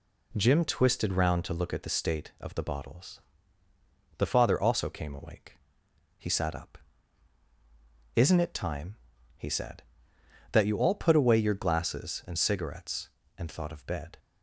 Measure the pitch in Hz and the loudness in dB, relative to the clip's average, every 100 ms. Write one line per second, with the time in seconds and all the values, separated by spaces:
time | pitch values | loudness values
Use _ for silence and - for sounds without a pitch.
0 | _ _ _ 107 104 156 165 - 127 - | _ _ _ 0 4 4 2 2 2 2
1 | 101 92 90 87 - 85 87 - - - | 0 2 4 2 0 -2 -2 -4 -4 -4
2 | - 80 - _ 87 - 78 71 69 87 | -2 -4 -6 _ -6 -6 -4 -6 -8 -14
3 | - - _ _ _ _ _ _ _ _ | -16 -20 _ _ _ _ _ _ _ _
4 | _ - 98 127 117 92 107 120 76 - | _ -4 0 4 4 4 2 0 -4 -6
5 | 76 69 - 76 - - _ _ _ _ | -8 -8 -10 -14 -18 -20 _ _ _ _
6 | _ _ 90 - 80 71 - - - _ | _ _ -6 -2 -2 -4 -14 -20 -20 _
7 | _ _ _ _ _ _ _ - - _ | _ _ _ _ _ _ _ -20 -20 _
8 | _ - 156 180 170 - 85 71 82 107 | _ 2 6 4 2 -2 -4 -4 -8 -12
9 | - _ - _ 76 - 55 - _ _ | -20 _ -20 _ -6 -6 -8 -12 _ _
10 | _ _ _ - - 113 101 101 135 202 | _ _ _ -20 2 2 2 2 0 2
11 | - 156 123 113 107 98 90 80 82 73 | 4 4 6 4 4 0 0 0 -2 -6
12 | 82 - - 87 - 98 78 78 - - | -8 -10 -8 -4 -2 -2 -4 -8 -10 -10
13 | - _ _ - 85 - 76 76 - 87 | -12 _ _ -8 -8 -6 -8 -8 -6 -6
14 | 73 - _ _ | -8 -18 _ _